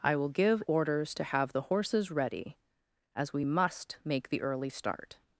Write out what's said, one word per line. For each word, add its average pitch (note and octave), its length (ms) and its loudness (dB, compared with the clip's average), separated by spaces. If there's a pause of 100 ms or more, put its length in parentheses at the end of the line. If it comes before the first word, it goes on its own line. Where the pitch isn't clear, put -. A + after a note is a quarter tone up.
I D3 120 4
will C#3+ 140 0
give G#3 380 4
orders D3+ 480 2
to - 80 -4
have C3+ 300 0
the C3+ 100 0
horses G3+ 480 0
ready, C3+ 460 -2 (580)
as C#3+ 180 -2
we C#3+ 120 0
must F3 600 0
make C#3 260 -2
the - 120 -2
early C3+ 280 -2
start. - 480 -8 (220)